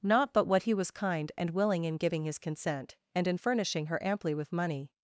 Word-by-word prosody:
Not 230 +8 +5
but 210 -2 +5
what 190 -1 +5
he 225 - +2
was 185 -4 0
kind 170 -6 -2
and 175 -1 -1
willing 195 -1 +2
in 160 -1 -2
giving 165 -1 0
his 155 -1 -4
consent, 155 -3 -5 0.2
and 180 0 +1
in 180 0 +2
furnishing 190 -7 0
her 165 - -2
amply 190 -6 0
with 150 +2 -6
money. 155 -6 -2
175 Hz, 225 wpm, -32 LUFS, 160-195 Hz, 0.2 s, Not